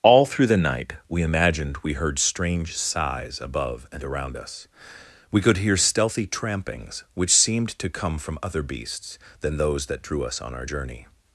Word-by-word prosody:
All 130 +3 +10
through 135 -1 +2
the 115 -2 +5
night 65 -9 -1
we 85 +1 -2
imagined 80 -3 +2
we 75 - -2
heard 75 0 -3
strange 85 +4 +1
sighs - - -2
above - - -5
and - - -12
around 65 -2 -6
us. - - -12 0.6
We 105 - +3
could 115 -1 +5
hear 100 +1 +2
stealthy 110 +5 +3
trampings 100 0 -6
which 90 0 +5
seemed 115 0 +5
to 95 - -4
come 85 -3 -4
from 80 +1 -8
other 85 -6 -4
beasts 70 -1 -9 0.2
than 75 0 -3
those 75 -2 -1
that - - -7
drew - - -4
us - - -4
on - - -11
our 60 0 -9
journey. 65 -4 -8
80 Hz, 180 wpm, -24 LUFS, 70-100 Hz, 0.6 s, All